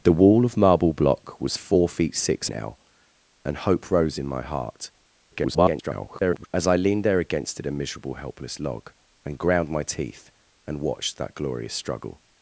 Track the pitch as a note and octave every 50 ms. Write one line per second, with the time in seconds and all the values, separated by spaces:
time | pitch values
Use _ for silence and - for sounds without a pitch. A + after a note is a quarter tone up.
0 | _ F2+ E2+ E2 F#2+ G2 G#2+ A#2 B2 A#2+ - G#2 G2+ F#2+ F2 D#2 F2 E2 D2 -
1 | D#2 C#2 A#1+ - _ - - - - - - - - - F#2+ F2+ F2 E2+ - -
2 | F2 D#2 - - - - C#2 - - - - G#1+ - - - _ _ _ _ _
3 | _ _ _ _ _ _ _ _ _ D2 D2+ - - G2+ F#2 - - - F#2+ F2
4 | E2 D#2 - - C#2 C#2 C2 B1+ B1 C#2+ D2+ C2+ A#1+ G#1+ _ _ - - _ _
5 | _ _ _ _ _ _ _ - D#2 C2+ - D#2+ F2+ F2 D#2 - - - B1 G1+
6 | G1+ - - - F#2+ F2+ F2 - - _ - F#2 D#2 F2+ F2+ F2+ F#2 G2 G2+ G#2
7 | G2+ G#2+ F#2+ F2+ E2+ _ - D2+ C2 - - - - D2 C#2+ C#2+ C#2+ C2+ - -
8 | - C2+ B1+ C2+ C#2+ B1 - - C#2 A#1 - - D2 C#2+ A#1+ A1 _ - _ _
9 | _ _ _ _ _ D2 D2 C2+ E2+ F2 F2+ F2 E2 D2 D#2 D2+ D2 - - -
10 | D2 A1+ - - - - _ _ _ _ _ _ _ - D2+ C#2+ C#2+ D2+ A#1 -
11 | - - - - C2 - _ - D2 C2+ B1 A#1+ A1+ A#1 - - - - C2 A1
12 | - G#1 G1+ _ _ _ _ _